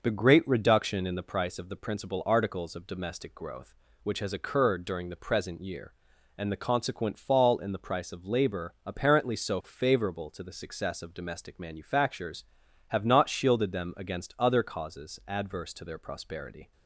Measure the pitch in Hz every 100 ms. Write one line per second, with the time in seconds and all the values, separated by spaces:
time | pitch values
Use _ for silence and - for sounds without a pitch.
0 | 120 104 117 156 135 123 110 110 - 101
1 | 92 90 - 98 87 - 90 95 - 104
2 | 95 92 - 117 110 92 85 87 87 90
3 | 87 - - - 78 65 - _ _ _
4 | 104 98 101 92 - 143 123 90 90 90
5 | 87 85 - 110 90 82 95 82 - _
6 | _ _ _ - 101 98 - 120 - -
7 | 110 - - 135 123 120 98 98 - 92
8 | 85 87 92 120 135 98 85 _ - -
9 | 143 151 123 110 - 95 - - 127 131
10 | 101 82 76 - 92 - 92 - 95 -
11 | 85 87 87 85 - - 85 80 - 143
12 | 139 - 85 76 - _ _ _ _ 110
13 | 110 131 - - 131 120 101 90 87 -
14 | 95 90 - - 120 123 - 85 78 71
15 | 78 - - 101 101 90 80 - 85 80
16 | - 69 - 80 67 76 - _